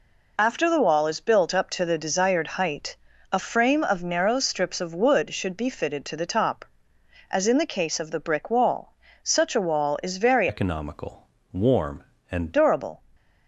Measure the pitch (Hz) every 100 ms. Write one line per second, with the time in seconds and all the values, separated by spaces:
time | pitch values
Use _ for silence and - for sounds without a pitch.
0 | _ _ _ - 220 - 339 330 196 151
1 | 156 156 - 220 165 185 - - 170 165
2 | 156 180 185 180 151 - 185 143 - -
3 | - _ - 190 - 233 247 294 311 185
4 | 175 175 196 262 269 - 180 - 175 170
5 | 247 226 151 - 190 180 254 - 151 143
6 | - 151 170 226 165 - - _ _ _
7 | _ - - 190 196 262 330 - 160 -
8 | 156 160 - 151 - 233 226 - - _
9 | - _ - - 320 240 175 151 147 147
10 | 185 185 240 254 170 - 95 80 76 -
11 | - - _ _ _ 92 117 117 73 71
12 | _ _ _ 87 82 277 302 156 107 78
13 | _ _ _ _